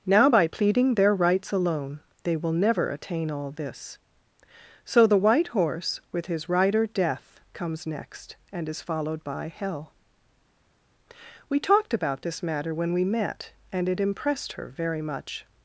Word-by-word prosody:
Now 205 +9 +7
by 215 - +6
pleading 225 +9 +2
their 205 0 +5
rights 185 +2 +2
alone, 155 -6 -1 0.2
they 170 -2 0
will 160 +1 -2
never 205 +8 +2
attain 160 +2 -4
all 145 -1 -5
this, 145 -1 -9 0.9
so 235 -3 +6
the 210 -2 +5
white 225 - +4
horse, 170 - -1
with 170 -1 -4
his 165 -1 -5
rider 195 +5 +3
Death, 195 -6 -3
comes 160 -1 -6
next, 155 -2 -9 0.2
and 170 -5 -6
is 155 0 -6
followed 155 -1 -4
by 140 +2 -6
Hell. 165 -4 -7 1.6
We 285 - +3
talked 400 - +3
about 140 -10 -1
this 170 +1 -6
matter 160 -1 -3
when 170 +1 -1
we 180 +1 +2
met, 210 +2 -3 0.2
and 180 -1 -1
it 185 +1 -1
impressed 200 +8 -1
her - - -10
very 165 +3 -4
much." 150 -3 -7
175 Hz, 155 wpm, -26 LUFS, 160-205 Hz, 1.6 s, Now